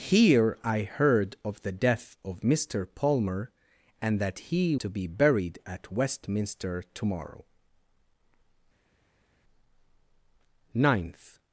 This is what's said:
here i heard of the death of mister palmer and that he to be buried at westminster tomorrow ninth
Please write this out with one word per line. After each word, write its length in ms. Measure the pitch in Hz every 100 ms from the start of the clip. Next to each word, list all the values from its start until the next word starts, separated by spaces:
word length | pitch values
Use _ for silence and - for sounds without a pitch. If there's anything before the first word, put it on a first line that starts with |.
| -
here 480 | 202 226 123 110 -
i 180 | 113 110
heard 540 | 107 - 147 117 101 -
of 160 | 107 104
the 100 | 101
death 460 | 92 123 117 - -
of 180 | 95 90
mister 440 | 110 156 - 107 92
palmer 640 | - 143 139 98 92 120 _ _ _ _ _
and 180 | 110 104
that 200 | 98 - -
he 260 | 170 180 139
to 120 | 104
be 180 | 101 90
buried 540 | 92 147 117 87 - -
at 260 | 90 -
westminster 920 | 101 135 - - 101 104 - 95 87 -
tomorrow 500 | - 104 87 76 76 - _ _ _ _ _ _ _ _ _ _ _ _ _ _ _ _ _ _ _ _ _ _ _ _ _ _ _ _ _ _ _ _
ninth 640 | 110 147 113 78 - - _ _